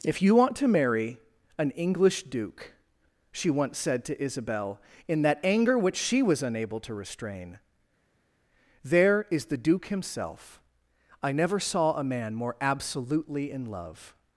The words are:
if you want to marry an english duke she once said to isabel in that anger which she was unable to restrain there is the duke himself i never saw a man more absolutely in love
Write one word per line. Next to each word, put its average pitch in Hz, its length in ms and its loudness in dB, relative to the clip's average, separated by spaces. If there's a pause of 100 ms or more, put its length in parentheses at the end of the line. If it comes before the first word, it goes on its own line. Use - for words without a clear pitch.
if - 160 -2
you 196 140 6
want 247 240 6
to 277 100 2
marry 120 520 2 (400)
an 147 120 0
english 185 520 2
duke 117 500 -8 (580)
she - 200 -2
once 139 260 -2
said 127 280 -2
to - 140 -6
isabel 110 600 -6 (260)
in 156 140 0
that 147 220 2
anger 226 340 4
which 185 200 0
she 262 260 0
was 156 180 2
unable 113 400 -4
to - 140 -12
restrain 98 640 -10 (1200)
there 190 480 4
is 156 160 -2
the 143 100 -2
duke 160 300 2
himself - 760 -8 (640)
i 139 100 0
never 175 260 0
saw 160 380 2
a 147 60 -2
man 120 320 -4
more 120 260 -4
absolutely 139 880 -2
in 131 160 -8
love 87 500 -12 (220)